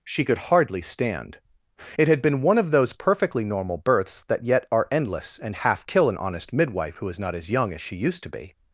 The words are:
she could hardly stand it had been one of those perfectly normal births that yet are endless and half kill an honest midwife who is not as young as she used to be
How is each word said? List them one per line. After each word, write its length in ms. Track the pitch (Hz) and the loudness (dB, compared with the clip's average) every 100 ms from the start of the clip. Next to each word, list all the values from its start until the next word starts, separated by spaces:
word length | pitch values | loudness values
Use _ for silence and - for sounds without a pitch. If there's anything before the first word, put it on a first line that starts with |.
she 220 | - - | -4 -2
could 240 | 135 113 - | 0 0 4
hardly 320 | 175 147 92 | 4 4 -4
stand 560 | - - 120 82 53 - _ _ _ _ - - | -6 -4 -2 -2 -8 -16 _ _ _ _ -8 2
it 100 | 156 | 4
had 140 | 151 | 6
been 200 | 151 139 | 4 2
one 160 | 143 226 | 4 4
of 140 | 175 | 4
those 220 | 147 127 | 4 4
perfectly 500 | - - 196 185 120 | 0 0 2 0 0
normal 340 | 104 101 92 85 | -2 -2 -2 -2
births 460 | 131 113 95 - | 2 2 0 -8
that 220 | - 113 | -4 -4
yet 200 | 120 127 - | 2 0 2
are 160 | 113 110 | -2 0
endless 460 | 151 127 85 - - | -2 -2 -4 -6 -8
and 180 | 110 | -8
half 320 | 98 123 101 - | -2 0 0 0
kill 240 | 190 143 | 2 2
an 80 | 90 | 0
honest 340 | 95 85 - | -4 -6 -4
midwife 460 | 131 160 90 78 - | 0 0 0 -6 -6
who 100 | 98 | -8
is 140 | 90 | -4
not 120 | 95 | -4
as 160 | 87 82 | -6 -2
young 240 | 123 110 | -2 -2
as 80 | 80 | -4
she 140 | - | -10
used 300 | 90 131 175 | -4 -4 -4
to 40 | - | -12
be 260 | 58 65 _ _ | -12 -14 _ _